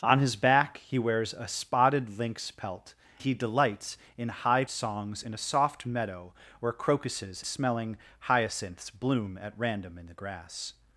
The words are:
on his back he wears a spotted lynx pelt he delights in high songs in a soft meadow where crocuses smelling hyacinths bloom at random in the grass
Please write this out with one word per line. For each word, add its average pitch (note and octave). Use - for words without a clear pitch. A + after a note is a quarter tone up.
on C3+
his B2+
back C3+
he -
wears A2+
a A2+
spotted B2+
lynx A2+
pelt -
he C3+
delights A#2
in A#2
high B2+
songs G#2
in A2+
a A2
soft -
meadow G2
where A#2
crocuses A#2+
smelling A#2
hyacinths A2
bloom A2
at G#2
random G2+
in F2
the E2+
grass F2+